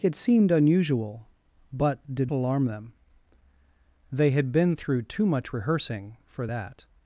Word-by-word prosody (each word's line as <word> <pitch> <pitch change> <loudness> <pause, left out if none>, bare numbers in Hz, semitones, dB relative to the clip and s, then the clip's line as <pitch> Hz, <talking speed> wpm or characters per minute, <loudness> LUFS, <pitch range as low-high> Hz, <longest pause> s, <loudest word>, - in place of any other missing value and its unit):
It 190 -6 +1
seemed 220 -1 +4
unusual, 145 - +2 0.4
but 140 -1 -1
did 130 0 -3
alarm 135 0 0
them. 110 -1 -7 1.2
They 145 +2 +3
had 135 -2 0
been 170 +3 +3
through 135 -5 -3
too 205 - -2
much 145 - -1
rehearsing, 115 -5 -4
for 125 -3 -8
that. 115 -4 -9
135 Hz, 135 wpm, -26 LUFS, 120-155 Hz, 1.2 s, seemed